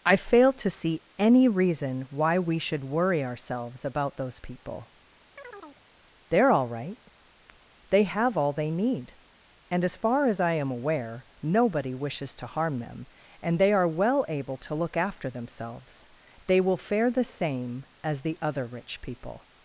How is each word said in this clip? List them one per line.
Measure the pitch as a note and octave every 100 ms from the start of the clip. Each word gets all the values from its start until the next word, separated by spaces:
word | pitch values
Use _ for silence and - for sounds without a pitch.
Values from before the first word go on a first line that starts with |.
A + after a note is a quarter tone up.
I | F3
fail | F#3+ - A#3+ C4
to | C4 G3
see | - E3 D#3+ _ -
any | G#3+ B3+ B3+
reason | F#3+ F#3 D#3 C#3 C3 C3
why | C#3 D#3 F3+
we | E3+ E3
should | - D3+
worry | C3+ D3+ F#3 E3+
ourselves | B2+ B2 - B2 A#2+ B2+
about | C#3+ D3 C#3+ -
those | C3 -
people; | - B2+ A#2 - A2 _ _ _ _ - A#4+ G#4 D#4 - _ _ _ _ _
they're | E3+ C4+
all | E3+ B2
right | A#2 C#3 A3 _ _ _ _ - _ _ _ -
they | G3
have | G3 F#3 B3 F#3
all | C#3+
they | C#3+ D3+
need, | E3 A#3 G3 B2 - _ _ _ _ _
and | F3+
as | F3+ -
far | A3+ C4+ C#4
as | F#3+
I | F3
am | D#3+ C#3
aware, | B2 C3+ D#3 A2+ A#2+ - -
nobody | D3+ G3+ A#3+ D#3+ C3+
wishes | B2+ C#3+ - C#3
to | - A#2+
harm | D#3 D#3+ C3
them | A#2 B2 B2 - - -
and | E3+ E3+
they | G3
are | G3+ F3
well | D#3+ G#3+ C#4 -
able | D3+ C3 C3
to | -
look | D3+ E3+ F3
after | F#3+ - C3+
themselves. | B2 A#2 - A#2 B2 B2+ - - - - -
They | - F#3
will | F#3 F3+
fare | - G#3 A#3+
the | B3
same | A#3+ - E3 C3 B2 B2 - _
as | D#3+ C#3+
the | D#3+ D#3+
other | D#3 C#3+ A#2
rich | A#2+ - -
people.' | - A#2+ A#2+ A#2 - _